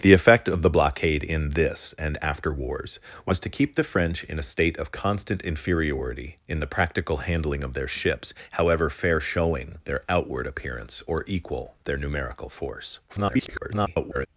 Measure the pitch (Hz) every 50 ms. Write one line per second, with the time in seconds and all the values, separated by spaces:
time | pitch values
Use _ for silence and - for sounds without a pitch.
0 | - 98 95 90 - 117 113 113 - 92 82 85 80 90 78 85 73 73 - -
1 | - 82 78 73 - 80 82 80 76 73 71 80 80 69 - - - - - -
2 | 78 76 73 - - 78 76 - - 80 73 69 65 64 65 - - - - -
3 | - - - - - - 92 - - - - - 139 143 - - 151 - - 95
4 | 87 82 82 - - - 82 78 71 - - - 82 85 82 - 76 - - -
5 | - 98 101 98 - - 107 92 - 87 80 76 - 92 87 82 80 76 69 65
6 | 65 62 60 60 60 71 - _ _ - 78 78 73 - - - 90 87 - -
7 | 80 - 80 73 - - 85 82 76 76 71 71 69 64 62 65 65 64 - -
8 | - 87 78 - - - - - - - - - 85 85 82 80 82 73 - -
9 | - 87 82 78 - - - 87 82 82 80 65 - - - - _ - 71 65
10 | - - 90 87 67 - 65 64 62 - - - - 67 62 57 55 58 - -
11 | - - 82 78 - - 98 87 - - 71 62 62 - _ _ _ - 71 69
12 | 71 73 73 71 65 58 53 - - - - - - 67 - - - - - -
13 | _ _ - 101 104 98 - - - - - - - - - 107 101 - - -
14 | - - - - - _ _